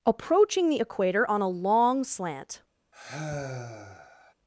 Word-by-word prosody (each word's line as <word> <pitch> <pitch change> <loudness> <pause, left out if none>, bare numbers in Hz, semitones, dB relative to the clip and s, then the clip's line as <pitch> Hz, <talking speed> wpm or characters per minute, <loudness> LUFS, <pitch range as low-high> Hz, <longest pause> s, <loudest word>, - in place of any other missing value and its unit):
Approaching 365 - +2
the 275 -6 0
equator 200 -4 0
on 210 -1 0
a 195 - -1
long 225 +8 +2
slant. 180 - -9
225 Hz, 95 wpm, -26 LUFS, 190-270 Hz, -, Approaching